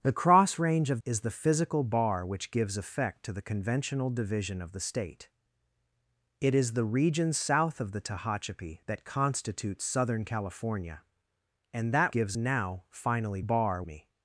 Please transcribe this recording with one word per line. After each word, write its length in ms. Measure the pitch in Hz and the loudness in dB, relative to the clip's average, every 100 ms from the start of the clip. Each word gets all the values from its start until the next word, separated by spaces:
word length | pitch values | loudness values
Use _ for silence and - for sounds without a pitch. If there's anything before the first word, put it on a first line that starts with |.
The 80 | 139 | 0
cross 460 | - 170 180 190 - | 2 8 8 8 2
range 320 | 165 160 143 | 2 4 2
of 120 | 123 127 | 0 0
is 140 | 110 | -2
the 100 | 117 | -2
physical 520 | - 156 156 165 151 | 0 2 4 2 0
bar 440 | 123 113 113 92 90 | 2 2 2 0 -2
which 240 | 98 - | -6 -2
gives 260 | 117 104 101 | -2 0 -2
effect 460 | - - 120 - | -6 -2 -2 -4
to 100 | - | -10
the 80 | 95 | -8
conventional 680 | - 107 95 131 - 139 131 | -4 -4 0 -2 -2 -2 -2
division 500 | 120 104 107 98 95 | -2 -2 -2 -2 -6
of 120 | 85 | -6
the 80 | 95 | -8
State. 500 | - 131 90 - - _ _ _ _ _ _ _ _ _ _ _ | -6 -4 -6 -10 -20 _ _ _ _ _ _ _ _ _ _ _
It 120 | 135 | 4
is 220 | 135 123 | 4 2
the 100 | 117 | 0
region 480 | 110 123 165 160 165 | 0 2 2 2 0
south 480 | 151 - 147 165 - | 0 0 2 2 -2
of 120 | 107 | -6
the 100 | 101 | -6
Tehachapi 800 | - 95 117 104 - 98 85 82 | -6 -6 -2 -4 -4 -10 -12 -10
that 200 | - 107 | -8 -8
constitutes 800 | - 139 139 131 - - 104 95 | -4 0 0 0 -6 -6 -6 -6
southern 440 | - 131 123 113 107 | -4 0 0 0 -2
California, 760 | 113 98 - 113 107 85 78 _ _ _ _ _ _ _ | -4 -6 -6 -6 -4 -6 -12 _ _ _ _ _ _ _
and 180 | 120 113 | -4 0
that 200 | 139 175 | 2 2
gives 260 | 120 104 110 | 2 0 -2
now 480 | 123 135 95 92 _ | -2 0 -2 -6 _
finally 500 | - 123 117 107 98 | -6 -2 0 -2 -4
bar 440 | 101 117 110 90 87 | 0 2 2 -2 -6
me. 240 | 76 _ _ | -14 _ _